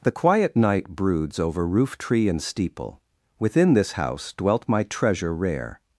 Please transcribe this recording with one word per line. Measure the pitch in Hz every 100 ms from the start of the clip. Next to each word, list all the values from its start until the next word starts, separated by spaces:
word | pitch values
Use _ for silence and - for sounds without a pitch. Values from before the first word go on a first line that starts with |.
The | 127
quiet | - 165 214 196 120
night | 110 98 -
broods | 80 95 85 76 -
over | 82 80 85
roof | 98 131 -
tree | - 117 104
and | 82
steeple; | - - 90 - 53 - _ _ _ _
Within | 110 160 180
this | 113 95
house | - 69 69 -
dwelt | - 92 113 -
my | 107
treasure | 104 - 117 90 85 82
rare. | 92 71 58 - _